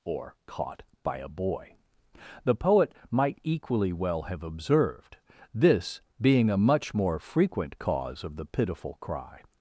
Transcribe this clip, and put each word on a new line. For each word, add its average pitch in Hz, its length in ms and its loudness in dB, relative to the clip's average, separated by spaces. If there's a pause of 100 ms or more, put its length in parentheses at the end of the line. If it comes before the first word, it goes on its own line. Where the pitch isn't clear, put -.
Or 71 320 -8 (120)
"caught - 360 -8 (200)
by - 160 -4
a 69 100 -10
boy" 87 460 -6 (680)
the 123 120 2
poet 185 360 4 (180)
might 131 340 0
equally 117 500 0
well 85 300 -2
have 85 200 -8
observed, 82 720 -2 (380)
this - 480 2 (180)
being 123 300 6
a 98 80 2
much 123 380 2
more 92 240 0
frequent 101 600 -2
cause 65 460 -4
of 76 120 -10
the 80 100 -8
pitiful 87 540 -4
cry. 67 400 -10 (200)